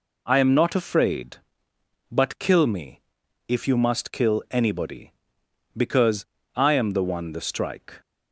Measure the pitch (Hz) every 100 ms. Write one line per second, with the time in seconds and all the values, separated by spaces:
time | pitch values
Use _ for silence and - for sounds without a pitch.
0 | _ _ - 135 131 135 165 185 - 165
1 | 113 71 62 - _ _ _ _ _ _
2 | _ 120 135 - - 180 139 98 69 -
3 | _ _ _ _ - 123 - 123 120 120
4 | - - 117 107 - 123 113 87 78 65
5 | - _ _ _ _ _ _ 113 120 135
6 | 117 104 - _ _ - 143 147 107 98
7 | 90 87 85 80 - - 85 57 - -
8 | _ _ _